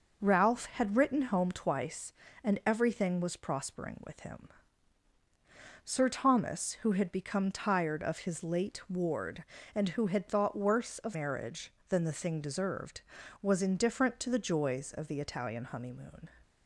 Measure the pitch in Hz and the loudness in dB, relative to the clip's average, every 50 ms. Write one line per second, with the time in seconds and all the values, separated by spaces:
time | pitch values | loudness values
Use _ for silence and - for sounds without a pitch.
0 | _ _ _ _ 208 202 196 175 196 220 240 247 - - - - 240 202 202 240 | _ _ _ _ 4 6 6 8 6 6 4 2 -4 -10 -2 0 0 2 4 4
1 | 285 294 247 294 269 247 202 180 180 180 - - - 175 147 135 127 160 - - | 4 4 4 0 0 2 2 2 2 0 -2 -2 -2 0 0 0 -2 -4 -6 -10
2 | - - _ _ - - - - - 226 202 - - 214 220 220 233 240 - - | -14 -14 _ _ -20 -20 -20 -4 0 0 0 2 2 0 2 4 2 2 2 2
3 | 208 180 180 180 175 175 - - - - 147 135 - - - - - - - - | 0 2 2 0 0 -2 -4 -6 -4 -4 -2 -2 -4 -8 -10 -8 -10 -10 -10 -12
4 | - - - - - - - - - - - - _ _ _ _ _ _ _ _ | -14 -16 -16 -14 -14 -14 -14 -14 -16 -20 -20 -20 _ _ _ _ _ _ _ _
5 | _ _ _ _ _ _ _ _ _ _ - - - - - - _ - - - | _ _ _ _ _ _ _ _ _ _ -20 -20 -20 -20 -20 -18 _ -6 2 2
6 | 262 254 - - - 269 254 226 170 - - - - - - - - 226 196 190 | 2 2 2 4 6 6 6 6 4 0 -4 -4 -6 -6 -8 0 0 2 2 2
7 | 202 175 - 190 - - - 202 190 190 - - - 214 196 180 170 156 151 156 | 0 0 -2 -6 -6 -2 0 0 0 0 -2 -2 0 2 2 4 2 0 0 -2
8 | - - 160 - - 185 165 - - 165 170 175 190 220 - - - - 185 180 | -2 -4 -4 -2 -4 -6 -6 -4 -4 -2 0 0 0 -2 -6 -12 -10 -6 -2 0
9 | 175 165 147 107 95 82 - - - _ - - - - - 214 208 185 156 - | 0 0 0 -2 -2 -6 -8 -10 -16 _ -20 -20 -20 -6 -2 0 0 0 2 0
10 | 226 190 180 208 190 - - 208 202 - - 208 202 202 214 247 233 - - - | 0 2 2 0 0 0 0 2 2 2 0 0 2 2 2 2 0 -4 -12 -8
11 | - 233 202 160 147 147 135 120 117 117 165 - - - _ _ _ _ 190 180 | -8 -6 -6 -4 -2 -2 -2 -2 -4 -8 -8 -10 -14 -14 _ _ _ _ 0 2
12 | 165 160 147 - - 175 160 156 143 147 139 - 190 190 135 - - - - - | 2 0 -2 -4 -4 -4 -4 -2 -4 -4 -4 -2 -2 -2 -4 -6 -8 -10 -14 -18
13 | _ _ - - - - - - - 196 196 170 196 190 190 180 233 233 - - | _ _ -20 -20 -18 -18 -16 -4 2 2 2 4 4 0 2 2 2 0 2 2
14 | 262 247 240 - - 254 240 240 196 - 175 151 147 135 127 131 143 - - - | 2 2 2 -2 -2 0 0 0 0 2 2 2 2 0 0 -2 -6 -8 -8 -8
15 | 156 - 156 139 143 - - 143 123 113 110 117 120 - - 123 123 127 123 135 | -6 -4 -4 -6 -6 -6 -6 -4 -4 -4 -4 -6 -8 -8 -8 -8 -8 -10 -10 -12
16 | 139 139 - - 165 - - - - _ _ _ _ | -14 -14 -14 -16 -18 -18 -20 -20 -20 _ _ _ _